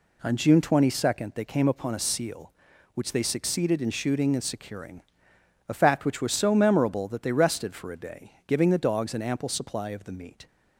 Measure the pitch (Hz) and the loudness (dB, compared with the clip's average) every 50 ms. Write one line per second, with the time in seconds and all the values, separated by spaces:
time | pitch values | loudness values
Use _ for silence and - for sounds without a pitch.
0 | _ _ _ _ - 120 120 120 - 156 156 165 156 - 160 147 139 131 - - | _ _ _ _ -4 -2 -2 2 6 8 8 8 6 4 4 4 4 2 2 2
1 | - 131 117 - 113 101 - - 110 - - 143 139 139 131 - - 123 113 104 | 0 0 0 0 -8 -10 -8 -10 -10 -4 -2 0 2 2 0 0 -4 -6 -4 -4
2 | - - - - 120 110 95 85 82 - _ _ _ _ _ _ _ _ _ - | -4 -4 -4 -4 -6 -10 -10 -12 -16 -20 _ _ _ _ _ _ _ _ _ -6
3 | 120 - - 123 117 - - 120 - - - 185 175 165 170 156 127 113 - - | -6 -2 -2 -2 0 0 -4 -4 -4 -4 -2 0 2 2 2 0 0 -2 -4 -2
4 | - 139 139 139 143 139 139 127 - - - - - - 107 95 87 - 92 87 | 0 0 0 2 2 2 2 0 -2 -6 -8 -10 -14 -14 -14 -12 -12 -14 -18 -20
5 | _ _ _ _ _ _ _ _ _ _ _ _ _ - 117 - 170 147 139 - | _ _ _ _ _ _ _ _ _ _ _ _ _ -12 0 4 4 4 4 4
6 | - 147 - - 131 120 - - - 208 214 214 208 214 208 165 123 107 92 101 | -2 -6 -4 -2 -4 -4 -2 0 0 2 4 4 4 4 4 4 2 2 0 -4
7 | 98 104 120 113 - 131 123 135 165 160 - - - 98 - - - 92 85 82 | -6 -6 -8 -6 -4 -2 2 2 2 2 2 -4 -8 -10 -10 -10 -12 -12 -12 -12
8 | 85 82 82 - - - _ _ _ - 139 143 165 180 180 170 - 127 107 107 | -12 -14 -14 -16 -18 -20 _ _ _ -4 0 2 4 2 2 2 0 0 0 0
9 | 113 110 - 110 107 120 123 120 - 127 - - 139 - - 110 104 104 104 101 | -4 -4 -6 -6 -4 -4 -6 -6 -6 -6 -6 -8 -8 -8 -8 -8 -6 -6 -10 -10
10 | 101 - 92 92 90 90 - _ - _ _ _ _ _ _ | -10 -12 -14 -12 -14 -16 -18 _ -20 _ _ _ _ _ _